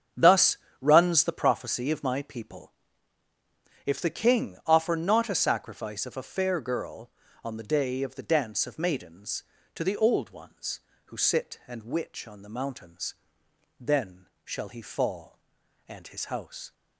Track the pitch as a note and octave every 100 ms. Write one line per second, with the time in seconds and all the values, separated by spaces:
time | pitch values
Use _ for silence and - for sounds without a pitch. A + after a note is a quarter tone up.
0 | _ - D#3+ F#3+ - - _ _ C3+ D#3
1 | F3+ E3 - - C#3+ A#2 A#2+ - B2+ D3+
2 | C3 C3 C#3+ B2 A2 F#2 D#2+ _ _ _
3 | _ _ _ _ _ _ _ _ - C#3+
4 | E3 - A3+ B3 A#2+ F2+ - D#3+ - E3
5 | F3 A3 A3+ F#3 - A2+ - G2+ A2 G#2+
6 | B2+ C3 - - F#3+ F3+ B2 B2 E2+ D#2+
7 | A#2+ _ _ - A#2 A2 G#2+ D3+ C3 C3
8 | C3 - G#2+ D#3 A2+ G#2 C#3+ - F3 C#3+
9 | E2 E2+ G#2 - _ _ _ - E3 G3+
10 | A3 G3+ G#2+ E2 E2 _ - - _ _
11 | _ A2+ - E3 - - - A#2+ A2 D#3+
12 | - - - G#2 G#2 A#2 C#3 B2+ F2 E2+
13 | - - _ _ _ _ _ _ B2 D3
14 | G2 F2+ F2+ _ - - G#2 A#2 A2 -
15 | A#2+ F2+ E2 _ _ _ _ _ - G2+
16 | E2+ F#2+ - B2 F2+ - - _ _